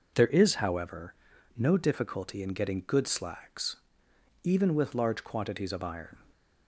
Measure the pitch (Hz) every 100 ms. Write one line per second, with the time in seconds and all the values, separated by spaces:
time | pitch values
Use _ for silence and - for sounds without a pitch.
0 | _ - 120 160 208 - 101 87 87 85
1 | 85 _ _ - _ 117 123 185 160 -
2 | 117 - 92 101 95 95 98 95 - 139
3 | 139 - 87 82 - - - - _ _
4 | _ _ _ _ 175 185 190 151 135 120
5 | 117 110 - 113 101 98 95 92 90 82
6 | 78 - - _ _ _